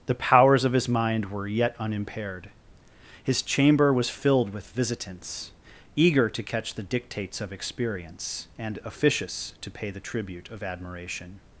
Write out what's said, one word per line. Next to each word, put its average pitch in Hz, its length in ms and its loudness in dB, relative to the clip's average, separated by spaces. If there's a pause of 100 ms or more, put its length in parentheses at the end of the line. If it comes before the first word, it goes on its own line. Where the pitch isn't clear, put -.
The 127 100 0
powers 131 480 8
of 127 100 2
his 127 140 2
mind 113 420 0
were 101 180 -6
yet 117 320 0
unimpaired. 104 720 -6 (720)
His - 180 0
chamber 143 520 4
was 123 160 0
filled 127 420 2
with 101 200 -10
visitants, 107 800 -6 (440)
eager 139 340 6
to - 120 -6
catch 110 320 -6
the - 80 -8
dictates 104 600 -6
of 98 120 -8
experience, 98 960 -8 (100)
and 110 260 -8
officious - 760 -2
to - 80 -12
pay 101 220 -8
the 92 80 -12
tribute 92 500 -8
of 107 140 -12
admiration. 90 760 -12 (180)